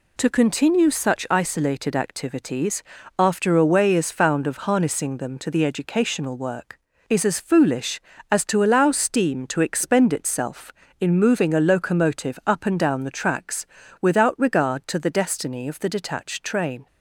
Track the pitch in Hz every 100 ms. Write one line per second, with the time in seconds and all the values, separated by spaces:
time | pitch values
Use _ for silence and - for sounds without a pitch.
0 | _ - 247 - 233 - 294 359 330 -
1 | 220 - - - 165 - 143 139 143 135
2 | - - 131 127 - 127 185 - - -
3 | - - 180 175 190 165 156 185 202 180
4 | 160 - 165 147 139 135 - 202 165 -
5 | 139 131 131 131 - 160 151 143 139 226
6 | 226 - 135 127 131 120 - - _ _
7 | _ 214 208 180 - 330 233 123 - -
8 | _ - - 208 - 208 202 247 285 269
9 | - 247 175 131 131 - 165 - - 247
10 | 247 147 - - 123 - - _ _ _
11 | 180 180 220 247 175 156 160 190 - 175
12 | 160 - 139 127 - 202 208 185 160 135
13 | 135 - 190 135 - - - - - -
14 | 185 190 226 - 262 175 139 131 - 175
15 | 165 196 180 - 135 123 127 - 190 202
16 | - - - - - 208 160 123 - _